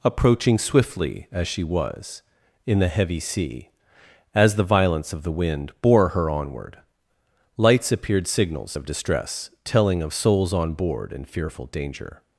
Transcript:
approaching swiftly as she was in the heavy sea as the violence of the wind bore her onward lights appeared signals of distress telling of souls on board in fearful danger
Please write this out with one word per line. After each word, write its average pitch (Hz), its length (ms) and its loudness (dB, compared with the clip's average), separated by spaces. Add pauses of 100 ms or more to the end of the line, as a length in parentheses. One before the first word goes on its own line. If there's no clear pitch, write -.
approaching 120 540 2
swiftly 85 720 0
as 87 160 -2
she - 160 -6
was 80 600 -4 (420)
in 101 140 2
the 92 80 4
heavy 85 320 -2
sea 69 500 -6 (640)
as 104 220 6
the 104 80 2
violence 90 500 2
of 78 80 -8
the 82 100 -4
wind 78 400 -2 (100)
bore 113 280 6
her 82 200 -2
onward 71 500 -8 (760)
lights 117 360 4
appeared 98 360 0
signals 80 500 -4
of 71 100 -8
distress - 640 -4 (160)
telling 98 360 2
of 78 120 -6
souls 95 400 2
on 82 180 0
board 76 400 -4
in 67 140 -10
fearful 78 400 -8
danger 71 560 -10 (160)